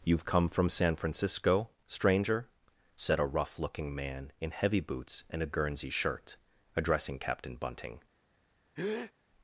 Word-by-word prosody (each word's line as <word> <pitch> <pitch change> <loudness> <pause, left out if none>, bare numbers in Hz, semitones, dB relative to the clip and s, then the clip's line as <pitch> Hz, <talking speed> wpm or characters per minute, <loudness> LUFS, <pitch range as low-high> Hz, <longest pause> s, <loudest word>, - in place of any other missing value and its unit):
"You've 85 -1 +3
come 90 -2 +4
from 90 0 +3
San 85 -2 +4
Francisco, 90 +6 +2 0.2
stranger?" 100 +4 +3 0.5
said 80 - +2
a 75 - +4
rough 70 - -2
looking 75 -2 -4
man, 70 0 -6
in 80 - -3
heavy 100 +5 +2
boots, 65 -8 -5
and 80 0 -3
a - - -2
Guernsey 75 -2 -2
shirt, - - -1 0.4
addressing 70 -2 +1
Captain 65 - -4
Bunting. - - -8
80 Hz, 135 wpm, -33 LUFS, 70-95 Hz, 0.5 s, come